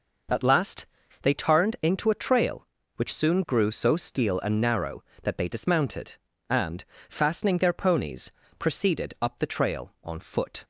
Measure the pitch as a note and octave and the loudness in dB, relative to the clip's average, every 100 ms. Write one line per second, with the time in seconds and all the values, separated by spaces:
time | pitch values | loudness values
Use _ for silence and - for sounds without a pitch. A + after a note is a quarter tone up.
0 | _ _ - B2 B2 C#3+ G3 - - _ | _ _ -4 0 4 4 2 -6 -8 _
1 | _ _ C#3+ C#3 - D#3 G3+ - D#3+ F#3+ | _ _ 0 0 4 4 4 0 -2 0
2 | A3 G#3+ - B3+ A#2+ - _ _ _ - | 0 -2 2 2 2 -4 _ _ _ -6
3 | A#2 - D#3 F#3 F3+ A#2+ G#2+ - A#2+ E3 | -4 0 2 2 2 2 2 2 0 2
4 | - - A2 F#2 G#2 G#2+ A#2+ A2+ D2 A#1+ | -2 0 0 0 0 0 2 0 -2 -8
5 | _ - - - F2+ A2+ - E3+ C#3+ - | _ -6 -6 -2 -4 -2 0 0 0 -4
6 | - - _ _ _ B2+ E2+ F2 - - | -10 -16 _ _ _ -2 -2 -6 -12 -20
7 | - - D3+ E3+ G3+ F3+ F3+ - F#3+ E3 | -18 -2 -2 0 0 2 0 2 0 2
8 | D#2 B1+ - _ _ _ D#3+ - G3 D#3+ | -2 -6 -10 _ _ _ -2 0 0 0
9 | D2 - A#2+ _ D3+ - A#2+ D2 B1 _ | -4 -4 -6 _ -6 0 -2 -2 -8 _
10 | - E2+ - - - - | -10 -10 -4 -4 -4 -6